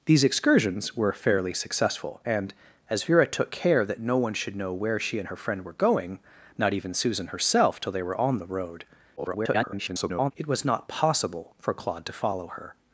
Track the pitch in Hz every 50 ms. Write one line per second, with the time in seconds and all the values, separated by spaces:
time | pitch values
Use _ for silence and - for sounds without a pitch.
0 | _ - 160 143 135 131 - - - 294 302 202 110 101 90 101 - - - 120
1 | 107 101 92 - - 123 104 95 92 90 90 - - - - - 113 107 - -
2 | - 73 - - _ 120 113 104 98 98 - _ - - _ _ _ _ 110 101
3 | - - 165 170 143 - - - 127 - - - - 175 165 123 104 101 - -
4 | 113 117 127 131 123 110 104 - - 117 101 98 98 92 90 92 104 110 110 107
5 | - - 113 107 92 - 92 - - - 104 95 90 87 82 - 190 233 233 113
6 | 90 87 98 - _ - - - - - _ - 107 101 98 98 87 92 90 -
7 | - 123 107 98 - - - 90 - - - 240 208 107 - - - - 95 95
8 | 90 87 92 95 120 135 135 104 85 92 92 95 92 85 85 85 - _ - _
9 | _ _ _ - - 92 90 101 110 - - - - - - 98 - - 92 90
10 | - 87 90 101 135 139 _ - 156 147 135 - - 135 117 - - - - -
11 | 156 160 151 - - 90 85 82 82 - _ _ - - 98 - - - 85 82
12 | 82 - - - - 107 98 92 87 80 - - - - - _ _ _